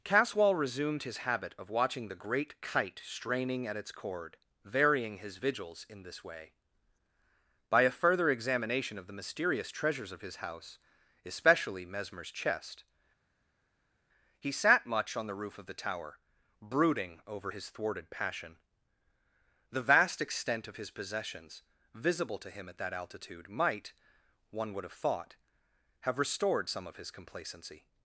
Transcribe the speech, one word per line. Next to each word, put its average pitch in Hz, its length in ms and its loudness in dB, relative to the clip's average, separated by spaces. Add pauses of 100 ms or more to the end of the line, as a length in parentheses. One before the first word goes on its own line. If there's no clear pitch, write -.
Caswall 208 520 8
resumed 147 480 0
his - 240 -6
habit 101 300 0
of 92 120 -12
watching 117 380 2
the 95 80 -6
great 110 460 -2
kite - 420 -2
straining 127 640 -2
at 104 100 -2
its 104 140 -8
cord, 87 460 -8 (280)
varying 120 520 2
his 95 200 -10
vigils 95 540 -4
in 101 140 -14
this 87 200 -14
way 82 300 -12 (1160)
by 117 140 8
a 127 80 6
further 175 400 4
examination 120 680 0
of 92 80 -10
the 101 80 -12
mysterious 120 560 -2
treasures 135 420 -2
of 87 100 -12
his 92 160 -10
house, - 420 -10 (440)
especially 98 640 2
Mesmer's 95 460 -8
chest. - 520 -4 (1600)
He 139 100 -2
sat 214 360 6
much 110 280 0
on 110 120 -2
the 101 80 -4
roof 101 240 -6
of 92 80 -14
the 95 80 -8
tower, 87 420 -4 (460)
brooding 113 640 2
over 101 240 -6
his 95 220 -8
thwarted 104 380 -4
passion. 90 500 -6 (1120)
The 127 100 0
vast 151 380 6
extent 117 480 -2
of 104 80 -14
his 104 140 -8
possessions, 98 720 -8 (300)
visible 131 460 0
to 95 120 -10
him 95 180 -10
at 87 100 -16
that 92 140 -2
altitude, 90 560 -8
might, 117 460 -2 (560)
one 107 240 -4
would 95 100 -4
have 85 80 -12
thought, 101 420 -2 (680)
have 123 180 0
restored 127 500 2
some 92 180 -6
of 82 100 -12
his 90 120 -10
complacency. - 800 -12 (180)